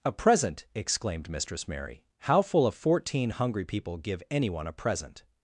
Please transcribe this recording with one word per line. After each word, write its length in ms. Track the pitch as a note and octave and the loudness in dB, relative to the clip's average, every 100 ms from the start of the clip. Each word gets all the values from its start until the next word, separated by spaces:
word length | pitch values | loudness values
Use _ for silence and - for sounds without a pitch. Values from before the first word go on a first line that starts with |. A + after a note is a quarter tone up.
"A 80 | C#3+ | -4
present!" 540 | - A3 A3+ G#2 D2 - | 4 6 6 4 -4 -8
exclaimed 560 | A2 - - G#2+ E2 D#2 | -6 -2 -2 -2 -4 -6
Mistress 380 | D#2+ - E2 - | -6 -6 -8 -6
Mary. 380 | C#2+ C2+ B1 _ _ | -8 -8 -12 _ _
How 240 | - E3+ | 2 2
full 240 | G3 F3 | 4 4
of 80 | B2 | 4
fourteen 560 | - D3+ E3+ - C#3+ A#2+ | 2 2 2 2 -2 -2
hungry 380 | - B2 G#2+ F2+ | 0 -2 -2 -4
people 320 | G#2 - F2 | -4 -4 -6
give 260 | G#2 F2+ - | -6 -6 -2
anyone 340 | C#3+ A#2+ E2 D#2+ | 0 0 -2 -6
a 60 | |
present! 540 | - A#2 F2 D2 - _ _ | -4 -2 -2 -6 -16 _ _